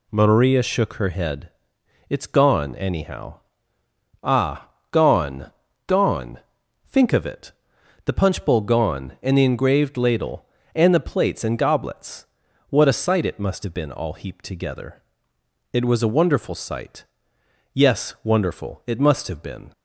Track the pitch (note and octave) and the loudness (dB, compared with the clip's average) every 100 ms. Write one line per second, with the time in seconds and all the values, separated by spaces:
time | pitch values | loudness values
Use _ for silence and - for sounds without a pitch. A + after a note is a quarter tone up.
0 | _ G#2+ G#2+ A2 C3 C3 A#2+ - A2 - | _ 2 4 6 4 2 0 -2 -4 -2
1 | G2 F2 E2 C#2+ - _ _ _ _ _ | -4 -2 -4 -6 -12 _ _ _ _ _
2 | _ C#3+ - C#3+ C#3 G2 C#2+ A#1+ F#2+ E2+ | _ -8 0 4 4 4 -2 -4 -4 -4
3 | D2 A#1 G#1 - _ _ _ _ _ _ | -6 -12 -12 -16 _ _ _ _ _ _
4 | _ _ C3 C3+ E2 C#2 - _ _ D#3+ | _ _ -2 0 0 -6 -18 _ _ 2
5 | D#3 G#2 D2 C2+ - _ _ _ - F#2 | 4 4 0 -8 -14 _ _ _ -2 0
6 | G2+ D#2 A#1+ A#1+ _ _ _ _ _ C4+ | 0 -2 -8 -16 _ _ _ _ _ 0
7 | B3+ A2+ C#2+ - - _ _ _ _ _ | 2 2 -2 -12 -20 _ _ _ _ _
8 | - - F#3+ - - A#2 G#2 A#2 G#2 C#2 | -6 2 2 2 0 0 2 2 2 -2
9 | C2+ - C3 C#3 C3+ A#2+ C3 C#3+ C#3+ B2+ | -8 -6 0 2 2 2 2 2 0 0
10 | B2 A2+ B1+ C2+ _ _ _ - F3 F3 | 0 0 -4 -8 _ _ _ 2 4 4
11 | - G3 A#2+ - A2 A2+ C#3+ D3+ D#2+ - | 0 -2 -2 -2 -4 0 0 -2 -4 -12
12 | - - _ _ _ _ _ C#3 D3 - | -16 -20 _ _ _ _ _ 4 4 2
13 | - F#3 G#2 - G2+ - F#2+ E2+ D#2 - | 0 0 -2 -2 -6 -4 -8 -6 -8 -6
14 | D#2+ - G2 - - F2 E2+ C2+ G1+ - | -8 -8 -12 -12 -12 -8 -8 -8 -12 -16
15 | _ _ _ _ _ _ _ B2 A#2+ A#2 | _ _ _ _ _ _ _ -2 0 2
16 | A2 A#2+ F3 C#3 - E2+ - C2 - - | 2 2 2 0 -2 -12 -8 -10 -10 -20
17 | _ _ _ _ _ _ _ C3 C#3 A2+ | _ _ _ _ _ _ _ 2 2 2
18 | - - A2 A2 F#2 - C2 - - A#2 | -8 -8 0 2 2 -4 -14 -12 -8 2
19 | D3 C#3+ - D#2+ D2+ A1+ G1+ _ | 2 2 -4 -10 -10 -12 -16 _